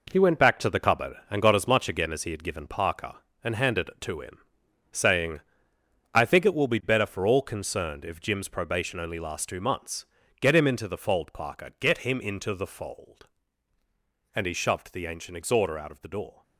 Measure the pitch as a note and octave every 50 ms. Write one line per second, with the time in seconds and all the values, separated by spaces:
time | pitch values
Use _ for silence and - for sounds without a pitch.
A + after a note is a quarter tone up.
0 | _ - - F#3+ F#3+ F3+ D#3+ - C#3 B2 - - - G#2+ G#2 F#2+ - G#2 F2 -
1 | - C2+ - - - _ G2+ G2+ G2+ A2 G#2 G2+ - - B2+ B2+ - - E2+ E2+
2 | E2 D#2 D#2+ D#2 - E2+ D#2+ D2+ D#2+ F2 D2+ D#2 D2 - - - G2 F2 E2 -
3 | - - - - _ _ _ _ - A#2+ A2 G#2 C3+ C3 A2 F#2 E2+ - - _
4 | - - F2+ D2+ B1+ - - - _ _ _ _ _ _ _ _ _ _ - -
5 | - G#2+ F#2 F2 E2 E2 D#2+ D2+ _ _ _ _ _ _ _ _ _ _ _ _
6 | _ _ - A2+ A#2+ - - F#3 E3+ G3+ D#3+ D3+ C#3+ B2 A#2 A2 - - A2 A2
7 | G#2 - - F#2+ F#2 G#2 B2 C#3 C3+ - A#2+ G#2 F#2+ - - G#2 F2 D#2 D2 C#2+
8 | C#2+ E2 E2 E2 - - G#2 G2 F#2+ - - G2 F2 D#2+ F2 F2+ F2 - - F2
9 | E2+ E2 E2+ E2 E2 D#2 D2+ - - - F#2+ F2+ F#2+ - - - _ - - -
10 | - _ _ _ _ _ _ _ - C3 D3+ E3+ D3 C#3 B2 A2+ A2 F#2 F2 -
11 | - A2 G2 F2 - - - - D#2+ C#2+ C2+ - - C2+ _ _ - D3 E3 -
12 | - A#2+ C3 B2 F#2 G#2 G2 F#2+ - A2 G2+ F2 F#2+ - - - E2+ C2+ - -
13 | D#2 - - _ - _ _ _ _ _ _ _ _ _ _ _ _ _ _ _
14 | _ _ _ _ _ _ _ A2 G2+ F2+ E2 - - B2+ G2+ D#2+ - - _ F#2
15 | E2+ E2 E2 E2+ - - F2 E2+ E2 - B2 A2+ G2+ E2+ D#2 D2+ D2+ D2 D#2 _
16 | - D#2+ F#2 G#2 F#2+ - - _ _ _ _